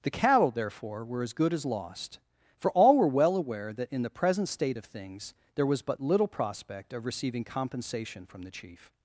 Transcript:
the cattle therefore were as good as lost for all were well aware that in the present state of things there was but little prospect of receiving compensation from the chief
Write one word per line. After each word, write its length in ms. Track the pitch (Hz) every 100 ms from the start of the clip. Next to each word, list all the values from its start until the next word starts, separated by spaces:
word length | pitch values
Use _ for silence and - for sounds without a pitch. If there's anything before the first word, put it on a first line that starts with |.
the 80 | 139
cattle 400 | - 240 269 156
therefore 540 | 117 107 - 110 107
were 160 | 117 123
as 120 | 120
good 220 | - 165
as 120 | 165 135
lost 540 | 110 90 92 - - _ _ _ _
for 140 | 196
all 260 | 180 233 285
were 100 | 170
well 280 | 131 160 190
aware 380 | 139 107 107
that 180 | 107 123
in 100 | 131
the 80 | 120
present 380 | - 180 185 190
state 300 | - 139 117
of 100 | -
things 480 | 107 95 98 - _ _ -
there 100 | 139
was 160 | 139
but 180 | - -
little 280 | 135 196 208
prospect 680 | - 110 104 - 98 98
of 120 | 123 117
receiving 380 | - 135 120
compensation 840 | 113 131 131 127 - 117 113 98 -
from 160 | 98
the 100 | 92
chief 400 | - 90 87 - _